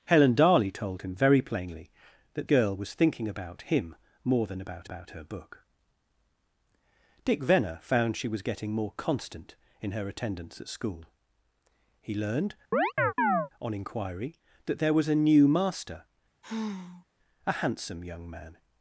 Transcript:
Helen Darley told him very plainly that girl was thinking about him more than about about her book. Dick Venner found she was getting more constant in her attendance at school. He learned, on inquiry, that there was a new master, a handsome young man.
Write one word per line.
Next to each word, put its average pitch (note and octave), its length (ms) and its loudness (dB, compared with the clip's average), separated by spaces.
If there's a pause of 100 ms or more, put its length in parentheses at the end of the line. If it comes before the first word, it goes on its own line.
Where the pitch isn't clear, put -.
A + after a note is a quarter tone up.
Helen C#3+ 300 8
Darley D3 360 6
told F#2+ 320 -6
him F#2 120 -6
very C3+ 280 6
plainly F2 500 -8 (420)
that - 140 -8
girl A2 320 2
was G2+ 180 -8
thinking C#3+ 340 0
about F2+ 340 -10
him F2+ 320 -2 (300)
more B2 220 2
than F#2 140 -8
about F2 280 -12
about F2 280 -14
her D#2 140 -12
book. - 400 -14 (1600)
Dick F3 200 2
Venner B2 380 2
found A#2 340 2
she - 120 -6
was G#2+ 140 -4
getting G#2+ 300 -4
more G#2+ 240 -4
constant - 600 -6 (240)
in G2+ 120 -6
her G2+ 160 -4
attendance F#2 520 -8
at - 80 -12
school. E2+ 360 -8 (1000)
He A2 120 -8
learned, A2 420 -2 (1040)
on A#2 120 -4
inquiry, G2 640 -6 (320)
that - 120 -2
there D#3 140 2
was D#3 160 2
a D3+ 60 2
new D3+ 320 8
master, E3+ 560 -2 (1400)
a - 80 -2
handsome G2+ 500 -6
young E2+ 260 -10
man. D#2+ 280 -14 (240)